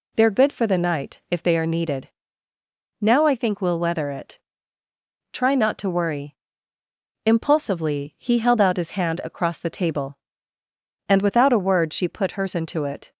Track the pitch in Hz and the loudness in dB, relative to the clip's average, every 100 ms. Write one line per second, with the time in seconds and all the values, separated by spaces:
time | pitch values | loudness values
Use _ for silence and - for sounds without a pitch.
0 | _ - 220 196 277 - 220 180 175 160 | _ 2 2 4 2 2 0 0 0 -2
1 | 139 - _ 175 180 165 160 165 160 135 | -6 -14 _ -2 0 0 0 -2 -2 -6
2 | - _ _ _ _ _ _ _ _ _ | -8 _ _ _ _ _ _ _ _ _
3 | 208 262 311 262 226 202 180 170 170 165 | 2 4 4 2 -2 -2 -2 0 -2 -2
4 | 143 139 - - _ _ _ _ _ _ | -4 -6 -12 -20 _ _ _ _ _ _
5 | _ _ _ - 254 277 214 190 196 175 | _ _ _ -2 0 2 0 -2 -2 -2
6 | 170 147 143 _ _ _ _ _ _ _ | -2 -4 -8 _ _ _ _ _ _ _
7 | _ _ - 226 - 302 - 175 156 147 | _ _ 2 2 4 2 2 -2 -2 -2
8 | 143 _ - 240 226 233 190 175 165 - | -6 _ -2 0 2 4 2 2 -4 -2
9 | 170 160 165 - 170 165 160 - 175 151 | -2 -2 -8 -4 -4 -2 -6 -2 -2 -2
10 | 139 - _ _ _ _ _ _ _ _ | -6 -10 _ _ _ _ _ _ _ _
11 | - 196 202 240 269 233 185 185 160 - | 0 2 2 2 4 2 2 0 0 -2
12 | 175 - 190 - 196 170 165 165 143 143 | -4 -4 -6 -4 -4 -4 -4 -4 -6 -8
13 | - | -14